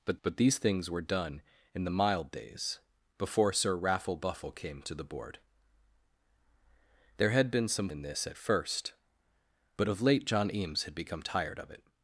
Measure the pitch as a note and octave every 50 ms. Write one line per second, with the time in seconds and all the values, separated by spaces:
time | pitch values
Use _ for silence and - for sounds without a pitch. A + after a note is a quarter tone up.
0 | _ - F2+ - - F#2 E2 - A#2+ C3 C3 - - G#2+ G2 F#2 F2 F2 E2+ F2
1 | E2 - G2 F#2+ E2+ D#2 C#2+ C#2+ _ _ _ _ _ _ _ F#2+ F#2 F2 F2+ F#2+
2 | G2+ G#2 G2 F2 D#2+ C#2+ - - - - - - - - - - _ _ _ _
3 | _ _ _ _ G2 - - A2+ G#2+ G2+ F#2+ - - G#2 F#2 F2 F2+ F#2 F#2+ F#2
4 | - - F2+ D#2 F#2+ F#2 F2 - - D#2+ - - - E2 C#2+ C#2 - - D#2+ D2
5 | D#2 - D2+ C2+ A1+ - - - _ _ _ _ _ _ _ _ _ _ _ _
6 | _ _ _ _ _ _ _ _ _ _ _ _ _ _ - _ _ _ _ _
7 | _ _ _ - G#2+ G#2+ A#2 C3 C3 B2 A#2+ B2 A#2 G#2 - - G2+ F2+ D2+ D2
8 | C#2+ D2 D2 - - D2+ D2 - - - G#2+ F2 D2+ - - - - - - _
9 | _ _ _ _ _ _ _ _ _ _ _ _ _ _ _ - G#2 G#2 G2+ F#2+
10 | A#2 C3+ C#3+ C3 - - A#2 G#2 G#2 G2 - G#2 F#2+ D#2+ D2+ - - - D2+ E2
11 | E2 - E2+ D#2+ - - - F#2 D#2+ D2 - - - - - - _ _ _ _